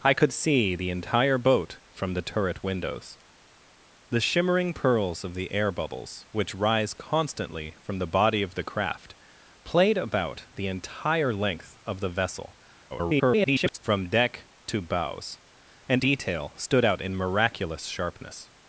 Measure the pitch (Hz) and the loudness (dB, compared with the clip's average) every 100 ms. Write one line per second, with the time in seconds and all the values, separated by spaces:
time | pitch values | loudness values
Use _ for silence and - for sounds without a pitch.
0 | 139 139 143 - 160 135 101 90 90 90 | 4 6 4 2 2 2 2 0 -2 -4
1 | 85 117 135 131 123 120 82 - - - | 0 2 4 4 4 4 2 -10 -18 -6
2 | 95 90 - 107 92 87 95 92 80 62 | -2 -2 -2 -2 -2 -2 -4 -2 -4 -6
3 | - - - _ - - - _ - - | -12 -20 -20 _ -20 -20 -20 _ -20 -20
4 | - 120 - 170 180 180 180 - 131 117 | -2 0 2 2 2 2 0 0 2 4
5 | 95 82 90 92 92 101 104 85 78 64 | 2 -2 -6 -6 -2 0 0 -2 -6 -6
6 | 58 - - 110 95 95 104 110 107 - | -10 -14 -6 -2 -2 2 2 2 0 -6
7 | - 156 156 - 87 80 78 - - 98 | -2 0 0 -4 -8 -6 -10 -12 -8 -4
8 | 87 95 107 107 95 - 85 - 92 - | 0 4 4 4 -2 -4 -6 -4 -4 -4
9 | - - - - - - - 165 196 202 | -12 -20 -20 -20 -20 -20 0 2 4 2
10 | 120 101 82 60 - - 98 92 - - | 0 -2 -2 -6 -14 -6 -4 -4 -8 -6
11 | 156 165 139 101 101 85 - - - 95 | -2 0 0 0 -2 -2 -10 -12 -8 -4
12 | 95 90 92 - - - - - - - | -2 0 -2 -4 -12 -16 -20 -20 -14 -4
13 | 85 151 131 113 101 135 180 - - 101 | 0 4 4 4 2 2 0 -4 -2 0
14 | 90 113 120 - - - - 110 85 90 | 2 2 2 -2 -20 -16 -4 -4 -2 -2
15 | 76 50 - - - - - - - 127 | -2 -6 -12 -16 -20 -20 -20 -20 0 2
16 | 131 139 - 82 73 - - 131 113 90 | 2 0 -2 -4 -6 -10 2 4 4 2
17 | 95 95 92 98 113 - 90 80 - - | -2 -2 0 2 2 0 -6 -6 -8 -4
18 | 87 - - - - - | -4 -6 -16 -16 -18 -20